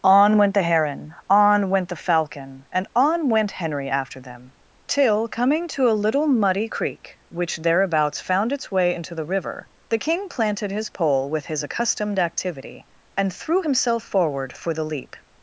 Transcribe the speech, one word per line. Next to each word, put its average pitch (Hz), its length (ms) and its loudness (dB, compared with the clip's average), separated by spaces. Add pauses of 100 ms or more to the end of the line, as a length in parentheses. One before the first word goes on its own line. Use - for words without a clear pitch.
On 202 360 6
went 196 160 4
the 196 80 4
heron, 156 500 0 (160)
on 208 400 4
went 185 200 0
the 175 60 -4
falcon, 147 760 -2
and 185 240 -4
on 302 340 2
went 220 220 2
Henry 147 360 -4
after 135 320 -4
them; 127 320 -16 (360)
till, 226 400 2
coming 285 400 0
to 269 200 0
a 214 140 2
little 240 240 2
muddy 214 420 2
creek, - 520 -6 (120)
which 170 260 -4
thereabouts 165 640 2
found 208 320 0
its - 180 -8
way 180 240 2
into 165 220 -8
the 156 100 -4
river, 160 400 -4 (220)
the 226 100 0
king 349 300 -2
planted 208 420 -2
his 214 200 -4
pole 139 380 0
with 151 180 -2
his 156 180 -4
accustomed 208 560 -2
activity, 139 680 -4 (320)
and 196 160 0
threw 359 300 0
himself 247 420 0
forward 139 560 0
for 165 160 -4
the 156 100 -2
leap. 156 320 -6 (260)